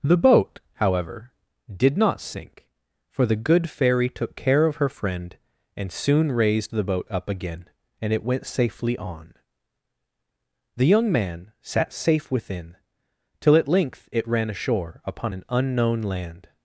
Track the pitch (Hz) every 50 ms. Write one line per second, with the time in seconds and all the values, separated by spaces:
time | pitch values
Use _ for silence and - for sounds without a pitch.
0 | - 139 170 170 180 262 240 127 95 _ _ - _ _ _ _ 107 98 92 90
1 | 87 82 - 101 117 127 _ _ _ _ _ _ _ - 101 85 127 135 139 185
2 | 220 190 113 - - - - 95 - - _ - _ _ _ _ _ _ _ _
3 | _ _ _ - 127 107 110 107 113 - 165 175 170 156 - - 131 127 127 123
4 | 123 123 _ - 123 - - - - 131 135 147 160 160 147 - 147 131 - -
5 | - 95 90 87 90 87 - _ _ _ _ _ _ _ _ - 101 95 - -
6 | - 143 143 151 160 151 127 117 110 107 107 110 107 - 117 110 98 92 95 92
7 | - _ 101 92 - - 98 92 92 85 82 85 90 _ _ _ _ _ _ _
8 | 113 107 113 110 - 120 127 127 - - - - 123 113 - - - 117 120 -
9 | 90 92 82 78 80 - - _ _ _ _ _ _ _ _ _ _ _ _ _
10 | _ _ _ _ _ _ _ _ _ _ _ _ _ _ _ 117 127 151 196 220
11 | 240 226 170 120 101 90 85 87 90 107 _ _ _ - - 104 90 - - -
12 | - 165 156 156 - - 135 120 - - 98 87 82 85 90 _ _ _ _ _
13 | _ _ _ _ _ _ _ _ - 151 151 160 156 135 160 196 170 131 - -
14 | _ _ - 117 - 117 117 113 113 110 101 - - - 120 98 85 82 - -
15 | _ 101 - - - 95 95 95 - - 123 123 135 131 127 120 120 117 117 113
16 | 110 101 95 92 90 87 85 85 - _ _ _